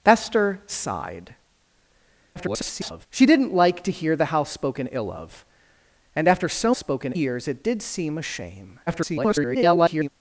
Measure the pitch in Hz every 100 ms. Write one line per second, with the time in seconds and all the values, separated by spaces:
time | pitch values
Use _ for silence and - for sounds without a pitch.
0 | 208 226 - 226 202 190 - - - 90
1 | 90 90 90 - _ _ _ _ _ _
2 | _ _ _ - - - - - - 82
3 | _ - 262 320 240 185 175 180 196 185
4 | 156 156 151 156 143 - 139 131 127 127
5 | 101 90 82 - _ _ _ _ _ _
6 | _ 156 165 180 170 - 226 254 - 135
7 | 131 170 135 123 151 127 220 233 - -
8 | 160 156 - - 90 98 98 120 - 170
9 | 165 156 220 151 127 131 170 170 170 156
10 | 147 _